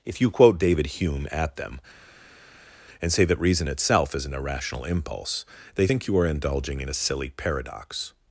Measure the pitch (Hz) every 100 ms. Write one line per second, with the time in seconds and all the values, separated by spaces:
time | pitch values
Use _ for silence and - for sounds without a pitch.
0 | - - 123 - 123 90 92 82 73 -
1 | 90 69 71 76 80 - 53 62 - -
2 | - - - - - - - - - -
3 | 85 92 87 87 90 85 76 71 - 104
4 | 71 69 69 67 67 69 - 62 69 87
5 | - 50 - - - - - - 95 131
6 | - 95 85 76 71 69 67 69 65 67
7 | - 67 65 - - 69 - 53 - -
8 | - _ _